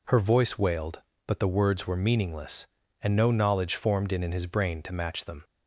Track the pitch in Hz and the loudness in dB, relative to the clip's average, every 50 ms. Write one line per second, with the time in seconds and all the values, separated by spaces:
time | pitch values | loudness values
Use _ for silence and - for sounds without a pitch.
0 | _ - 131 117 98 101 117 127 123 - - - 101 92 85 80 78 80 - - | _ 2 2 2 4 4 4 4 2 0 0 0 0 0 0 -2 -4 -8 -10 -12
1 | _ _ _ _ _ - 107 _ 104 95 90 101 101 98 98 92 - - 90 90 | _ _ _ _ _ -6 -2 _ 0 0 2 2 2 2 2 0 -2 -4 -2 0
2 | 95 113 120 113 98 87 80 76 76 - - - - _ _ _ _ _ _ _ | 2 2 2 2 0 -2 -4 -8 -6 -6 -6 -6 -6 _ _ _ _ _ _ _
3 | - 101 101 104 113 120 117 110 107 101 101 95 92 87 - - - 113 101 98 | -2 0 2 4 4 4 4 4 4 2 2 2 0 -2 -4 -2 0 0 2 2
4 | 101 98 98 90 90 85 87 90 87 87 - 107 98 90 82 80 76 - 90 87 | 0 0 -2 -2 -2 -2 -2 -4 -4 -2 0 0 0 0 -2 -6 -8 -6 -6 -4
5 | 85 82 - - - - 82 71 - _ _ _ _ | -4 -4 -6 -8 -10 -10 -14 -16 -16 _ _ _ _